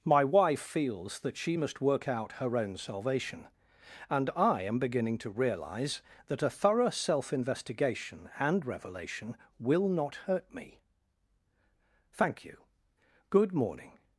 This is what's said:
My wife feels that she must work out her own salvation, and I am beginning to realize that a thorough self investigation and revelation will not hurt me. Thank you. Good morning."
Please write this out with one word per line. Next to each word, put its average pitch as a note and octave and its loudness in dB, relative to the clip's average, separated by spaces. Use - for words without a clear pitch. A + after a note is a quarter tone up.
My C#3+ 6
wife D#3 6
feels G#2+ -4
that - -4
she E3 -2
must D3+ -2
work C3+ 2
out A2+ -4
her B2 -2
own G2+ 0
salvation, A2 -4
and C#3 2
I E3+ 4
am G#2+ 0
beginning A#2+ 0
to A2+ -8
realize G#2 -2
that C#3 -2
a C3+ 2
thorough A3 4
self D3+ -2
investigation B2 -2
and D#3 2
revelation F#2 -8
will E3 2
not D3+ -2
hurt F#3 -4
me. - -16
Thank - -2
you. - -20
Good G3+ 6
morning." G#2+ -2